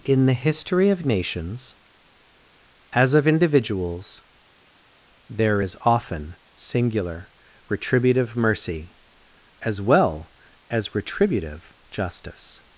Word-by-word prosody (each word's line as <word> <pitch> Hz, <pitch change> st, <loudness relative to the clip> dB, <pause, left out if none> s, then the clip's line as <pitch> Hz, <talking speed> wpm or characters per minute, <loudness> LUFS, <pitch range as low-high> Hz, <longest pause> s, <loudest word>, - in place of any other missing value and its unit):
In 135 Hz, -1 st, +4 dB
the 130 Hz, -, +5 dB
history 155 Hz, +8 st, +2 dB
of 185 Hz, -5 st, 0 dB
nations, 95 Hz, -, -3 dB, 1.2 s
as 130 Hz, +3 st, +5 dB
of 150 Hz, 0 st, +5 dB
individuals, 110 Hz, -, +1 dB, 1.1 s
there 105 Hz, -2 st, +1 dB
is 95 Hz, -3 st, -2 dB
often 90 Hz, -9 st, 0 dB, 0.2 s
singular 105 Hz, -8 st, -2 dB, 0.4 s
retributive 125 Hz, -2 st, +1 dB
mercy 90 Hz, -7 st, 0 dB, 0.7 s
as 105 Hz, -2 st, -2 dB
well 90 Hz, -, +3 dB, 0.4 s
as 110 Hz, -3 st, -3 dB
retributive 95 Hz, -, -2 dB, 0.2 s
justice. -, -, -7 dB
115 Hz, 90 wpm, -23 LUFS, 90-130 Hz, 1.2 s, the